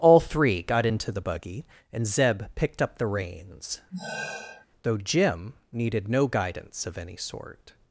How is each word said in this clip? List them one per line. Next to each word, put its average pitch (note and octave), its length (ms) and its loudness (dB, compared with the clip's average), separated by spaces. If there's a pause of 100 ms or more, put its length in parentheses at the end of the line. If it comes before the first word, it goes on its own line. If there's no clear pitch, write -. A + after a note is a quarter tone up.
All E3 180 10
three C3+ 440 2
got A#2 240 2
into A2+ 260 -2
the G2 80 -6
buggy F#2 480 -8 (260)
and A#2 140 -4
Zeb G#2 480 0
picked - 300 -2
up - 160 -8
the A#2 80 0
reins, F#2+ 720 -8 (1000)
though A2+ 160 0
Jim G#2 560 0 (180)
needed A#2 360 -2
no B2+ 180 4
guidance F#2 640 -4
of F2+ 100 -8
any F2 200 -12
sort. - 560 -14 (160)